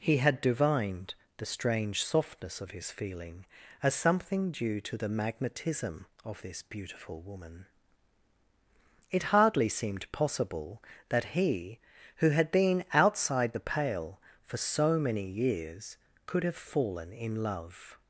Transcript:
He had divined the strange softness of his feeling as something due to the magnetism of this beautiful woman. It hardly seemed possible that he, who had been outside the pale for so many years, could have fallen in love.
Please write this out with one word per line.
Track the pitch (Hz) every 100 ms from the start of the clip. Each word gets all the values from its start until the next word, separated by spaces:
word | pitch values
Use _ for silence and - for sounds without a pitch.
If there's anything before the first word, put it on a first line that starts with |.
He | - 147
had | 143 135
divined | 131 120 147 143 101 90 95 - _ -
the |
strange | 107 - 120 113 107 98
softness | - 156 - - 90 -
of | 95
his | 92 -
feeling | - 104 90 85 87 98 - - -
as | 139
something | - 170 180 - 190 190
due | 151 117 104
to | - 113
the | 107
magnetism | 107 110 - 123 - 165 151 107 78 90 _
of | 117 104
this | 95 85
beautiful | - 104 92 - - 82
woman. | 92 98 85 87 92 _ _ _ _ _ _ _ _ _ _ _ _ _ _
It | 185 -
hardly | 208 220 165 110
seemed | - 107 98 -
possible | - 151 - 107 82 76 107 - - _
that | 120 -
he, | 160 185 95 90 113 _ - - -
who | 160
had | 151 160
been | 190 190 185 -
outside | 147 190 - - 131 120
the | 110
pale | - 151 143 95 82 101 - -
for | - 120
so | - - 151 165
many | 139 107 95
years, | 98 127 92 80 87 - - _ _ -
could | 180
have | 175 -
fallen | - 151 113 87 82
in | 113 113 110
love. | 107 92 82 87 - -